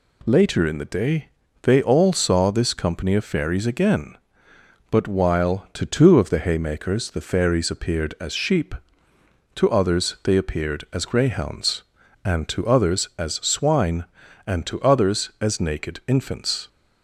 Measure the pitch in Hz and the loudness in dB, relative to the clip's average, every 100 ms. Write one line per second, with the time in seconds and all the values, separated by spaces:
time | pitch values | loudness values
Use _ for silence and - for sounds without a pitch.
0 | _ _ - 135 196 - 80 78 73 90 | _ _ -4 -2 -2 0 -2 -4 -8 -6
1 | 120 156 - _ _ _ - 135 - 139 | -4 -4 -8 _ _ _ 2 2 4 2
2 | 190 - - 92 95 110 120 - 90 82 | 2 0 0 2 2 0 -2 -2 -4 -2
3 | 95 101 - 78 76 92 113 127 202 127 | 0 0 -2 -4 -2 -2 -2 0 0 0
4 | 65 - _ _ _ - _ _ _ 110 | -4 -18 _ _ _ -20 _ _ _ 0
5 | 107 95 90 87 87 95 - - 82 - | 0 0 2 4 2 -2 -6 -8 -6 6
6 | 165 156 92 82 87 80 80 76 - 104 | 8 8 4 0 0 -2 -2 -6 -4 -4
7 | - 90 - 95 90 85 82 82 - 82 | -4 -10 -2 0 2 0 -2 -6 -4 -2
8 | 78 - 87 - - 185 - - _ _ | -4 -8 -10 -6 0 0 -2 -10 _ _
9 | _ _ _ _ _ - - 107 90 87 | _ _ _ _ _ -2 2 2 2 0
10 | - - - 95 92 85 78 73 - 92 | -2 -4 2 2 0 -4 -4 -6 -8 -8
11 | - 120 135 90 73 - - - _ _ | -2 0 0 -2 -6 -6 -6 -6 _ _
12 | _ _ 104 82 78 - 107 127 90 92 | _ _ -2 -2 -2 -4 2 2 2 0
13 | - - 82 - - - 143 156 87 85 | -4 -6 -6 -4 -4 -2 0 2 0 -2
14 | - _ - - - 90 - - 131 135 | -6 _ -20 -16 -6 -4 -4 0 2 4
15 | 98 104 - _ 107 - 82 76 - 78 | 2 0 -6 _ -4 0 -2 -2 -8 -10
16 | - 131 - - - - - _ _ _ | -2 -2 -2 -8 -6 -8 -10 _ _ _